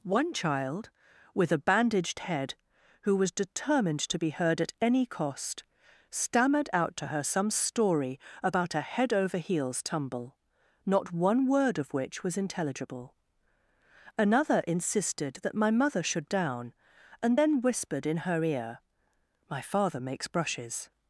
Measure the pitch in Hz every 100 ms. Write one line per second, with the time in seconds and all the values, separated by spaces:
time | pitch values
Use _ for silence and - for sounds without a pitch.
0 | 180 214 339 - 165 139 131 165 - _
1 | _ - - - 175 160 - 202 240 208
2 | 170 - - 156 135 - _ _ _ _
3 | 208 196 190 - 196 - 262 294 185 151
4 | - 170 160 - 170 165 165 _ 233 254
5 | 247 - 151 139 - - - _ _ _
6 | _ - - 240 262 294 285 175 165 -
7 | 135 151 143 190 214 - - - 208 160
8 | 131 131 - - 190 185 170 156 - -
9 | 254 202 190 180 156 170 131 127 - 160
10 | 135 123 120 _ _ _ _ _ - 190
11 | - 170 180 240 262 277 269 160 139 139
12 | 131 - 185 175 196 - 151 131 135 127
13 | 123 _ _ _ _ _ _ _ _ -
14 | - - 208 240 311 220 - 175 - 214
15 | 175 - 143 - - 214 214 226 285 196
16 | 160 170 147 196 165 123 120 _ _ _
17 | - - 233 240 311 294 247 233 - 139
18 | 147 165 185 165 160 139 113 120 _ _
19 | _ _ _ _ _ 139 - 202 196 127
20 | 127 135 - 135 147 - 117 - - _